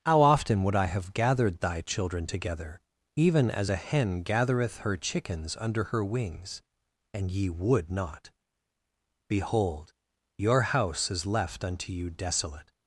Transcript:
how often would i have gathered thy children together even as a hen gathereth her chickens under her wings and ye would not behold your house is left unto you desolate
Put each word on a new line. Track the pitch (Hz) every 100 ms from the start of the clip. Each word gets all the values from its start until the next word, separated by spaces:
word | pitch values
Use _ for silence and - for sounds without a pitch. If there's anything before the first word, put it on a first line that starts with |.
how | - 160
often | 143 147 - 104
would | 95
i | 101
have | 92 95 90
gathered | - 117 131 113 85
thy | 90 85
children | - - 90 87
together | 82 92 90 82 80 82 _ _ _
even | - 170 160 117
as | - 101
a | 95
hen | - 151 113 87
gathereth | 85 110 123 123 120 -
her | 107 95
chickens | - - - 85 80 -
under | 113 113
her | 104 117
wings | 101 123 104 85 92 - _ _ _ _ _
and | 101 95
ye | 95 95
would | 82 98 127 82
not | 92 87 - - _ _ _ _ _ _ _ _ _ _
behold | 101 - 113 92 76 80 _ _ _ _ -
your | 104 127
house | 117 139 95 73 -
is | 92 90
left | 110 85 -
unto | 92 90 -
you | 90 87
desolate | 82 87 - - 73 - _